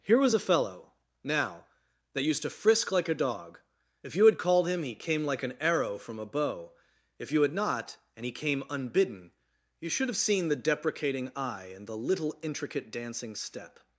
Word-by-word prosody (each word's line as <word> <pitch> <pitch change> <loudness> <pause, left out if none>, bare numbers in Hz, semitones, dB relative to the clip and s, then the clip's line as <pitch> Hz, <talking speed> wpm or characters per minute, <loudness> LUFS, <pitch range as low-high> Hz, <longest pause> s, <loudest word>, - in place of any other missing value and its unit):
Here 225 +4 +6
was 265 -4 +5
a 220 - +5
fellow, 160 - 0 0.3
now, - - -1 0.5
that - - 0
used 155 0 +1
to 150 - -2
frisk 220 +1 +4
like 180 -3 +1
a - - +4
dog; - - -3 0.4
if - - -10
you 210 +3 +7
had 220 - +9
called 180 0 +4
him 180 -2 -1
he 120 -5 -6
came 155 +4 -1
like 135 -2 -2
an 125 0 -5
arrow 160 -10 +2
from 110 +1 -11
a 110 - -7
bow; 150 - -3 0.5
if - - -9
you 155 - +4
had 145 +1 +4
not, 195 - -2 0.2
and 115 - -13
he 125 - -3
came 140 +2 -1
unbidden, 130 - -1 0.5
you 165 - -5
should 265 +9 +1
have 230 -5 -2
seen 195 -6 +3
the 150 - +2
deprecating 145 -4 -1
eye 100 -9 -6
and 100 +2 -15
the 110 -1 -7
little 155 +5 -1
intricate 145 -5 -5
dancing 120 -2 -7
step. - - -9
150 Hz, 195 wpm, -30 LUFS, 120-180 Hz, 0.5 s, had